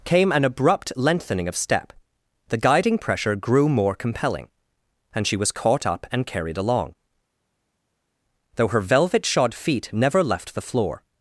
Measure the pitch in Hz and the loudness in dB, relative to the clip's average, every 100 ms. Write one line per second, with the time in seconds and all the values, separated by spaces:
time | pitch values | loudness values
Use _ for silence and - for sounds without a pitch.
0 | - 175 190 147 135 127 139 190 - - | 2 2 4 2 0 2 2 2 -4 -2
1 | 135 170 - 95 87 87 - 104 - - | 0 0 -2 -4 -4 -6 -2 -2 -2 -20
2 | _ _ _ _ _ 117 127 151 226 226 | _ _ _ _ _ 0 4 4 2 -2
3 | - 95 110 104 107 131 147 123 98 95 | -2 -2 -2 -2 2 2 4 2 0 0
4 | 117 113 143 82 60 _ _ _ _ _ | -6 -2 -4 -4 -10 _ _ _ _ _
5 | _ 110 101 98 101 - 113 139 101 90 | _ -4 -2 -2 -2 0 0 2 0 -4
6 | - 120 131 98 80 82 101 123 76 _ | -4 -4 -4 -4 -4 -4 0 -2 -2 _
7 | _ _ _ _ _ _ _ _ _ _ | _ _ _ _ _ _ _ _ _ _
8 | _ _ _ _ _ - 113 113 95 127 | _ _ _ _ _ -2 0 0 2 2
9 | 180 226 - 170 123 - - 123 - 107 | 4 0 0 0 0 0 -2 -2 -2 0
10 | 131 190 156 98 - - - 127 95 - | 2 2 0 -2 -4 -12 -4 -2 -2 -6
11 | _ _ | _ _